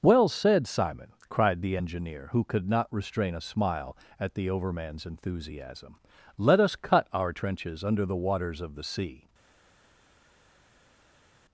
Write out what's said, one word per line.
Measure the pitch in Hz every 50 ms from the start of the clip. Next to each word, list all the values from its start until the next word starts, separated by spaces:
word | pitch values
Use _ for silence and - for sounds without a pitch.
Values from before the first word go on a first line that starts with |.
| -
"Well | 160 233 262 226 156
said, | - - - 208 214 175 123
Simon," | - - - 98 80 73 64 - - _ _ - _
cried | - - 110 101 92 87
the | 90 95 92
engineer, | 90 90 82 85 87 85 82 78 71 67 -
who | - 117 117
could | - - 107 90 98
not | 113 117 117 -
restrain | - 104 101 - - 113 101 92 85
a | 82
smile | - - - 107 101 92 85 76 67 65 - _ - - - _
at | 101 95 _
the | 107 95 92
overman's | 95 95 92 95 87 82 80 78 76 80 -
enthusiasm; | 92 82 80 - 95 90 85 76 78 76 71 67 64 64 - - 65 - _ _ _ _ - - - _
"let | - 101 127 175 196
us | 208 185 -
cut | - - - 185 165 - _
our | - 92 95 87
trenches | 85 - - 98 95 - - 90 80 80 95
under | 101 110 101 101
the | 90 95
waters | 90 90 95 98 92 90 85 80 78
of | 87 82 71
the | 73
sea! | 76 - - - 98 80 65 64 _ _ _ _ _ _ _ _ _ _ _ _ _ _ _ _ _ _ _ _ _ _ _ _ _ _ _ _ _ _ _ _ _ _ _ _ _ _ _ _ _ _ _ _ _ _